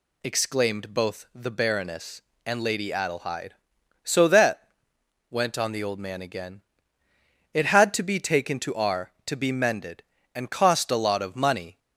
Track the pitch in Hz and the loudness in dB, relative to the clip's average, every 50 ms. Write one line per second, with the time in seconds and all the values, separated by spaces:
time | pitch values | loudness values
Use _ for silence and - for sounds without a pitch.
0 | _ _ _ _ - 131 - - - - - 131 123 113 107 104 101 107 101 120 | _ _ _ _ -10 -4 -2 -2 -2 0 2 2 4 4 2 -2 -8 -4 0 0
1 | 113 107 104 - - _ _ 127 120 123 110 101 117 113 107 101 92 90 82 82 | 0 0 -2 -6 -20 _ _ -8 -8 -8 -2 0 0 0 0 0 -2 -6 -8 -10
2 | - - - - _ _ _ _ _ 117 120 120 113 113 110 104 104 98 80 98 | -12 -14 -16 -18 _ _ _ _ _ -6 -6 -2 -2 -2 -2 -2 -4 -4 -2 -2
3 | 95 90 85 87 - 90 85 85 90 92 - _ _ _ _ _ _ _ _ _ | -2 -4 -6 -8 -6 -8 -8 -8 -10 -14 -18 _ _ _ _ _ _ _ _ _
4 | _ - - 180 170 160 165 214 202 123 - _ _ _ _ _ _ _ _ _ | _ 0 4 6 6 8 8 6 6 6 2 _ _ _ _ _ _ _ _ _
5 | _ _ _ _ _ _ 120 120 120 120 - 123 113 110 110 107 104 101 101 98 | _ _ _ _ _ _ -4 -2 -2 -2 -2 -4 -4 -4 -2 -4 -4 -6 -6 -6
6 | 98 95 95 92 92 90 - 95 90 92 95 101 _ _ _ _ _ _ _ _ | -8 -8 -8 -8 -10 -10 -10 -10 -10 -10 -14 -18 _ _ _ _ _ _ _ _
7 | _ _ _ _ _ _ _ _ _ _ _ 156 147 123 190 202 214 208 - - | _ _ _ _ _ _ _ _ _ _ _ -2 0 4 6 6 6 6 2 -4
8 | 190 185 196 185 - - 165 147 127 - 143 127 - 147 131 110 107 104 92 92 | -4 -2 -4 -4 -2 0 0 0 0 -2 -6 -6 -6 -6 -2 -2 0 0 0 -2
9 | 90 - _ _ _ - 151 123 135 131 131 131 127 120 113 104 90 87 85 - | -6 -10 _ _ _ -10 -6 -4 -2 -2 -2 0 -2 -2 -2 -4 -8 -12 -16 -16
10 | _ _ _ _ _ _ _ 123 127 120 - - 196 185 170 - - - 127 113 | _ _ _ _ _ _ _ -12 -10 -10 0 6 6 6 6 4 0 -2 0 2
11 | 110 104 101 101 98 95 92 123 135 143 131 98 85 85 _ _ _ _ _ | 2 2 2 2 -2 -6 -4 0 2 2 2 0 -6 -12 _ _ _ _ _